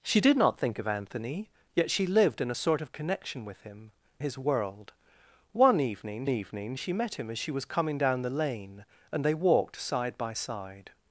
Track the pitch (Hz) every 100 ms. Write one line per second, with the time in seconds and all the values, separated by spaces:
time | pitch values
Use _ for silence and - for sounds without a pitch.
0 | - 214 262 269 151 - 127 107 110 104
1 | 101 113 117 170 214 _ _ - 165 -
2 | 185 202 185 - 123 120 165 151 156 -
3 | 156 190 - 131 104 95 107 104 110 _
4 | _ _ 147 135 135 131 98 98 104 _
5 | _ _ _ _ _ 220 262 196 131 101
6 | 107 107 135 120 98 107 104 127 - 185
7 | 233 - 113 113 - 139 - - 160 143
8 | 135 127 123 135 156 113 98 98 - _
9 | _ - 143 156 180 127 - - - 135
10 | 123 - 117 110 - 107 95 98 95 _
11 | _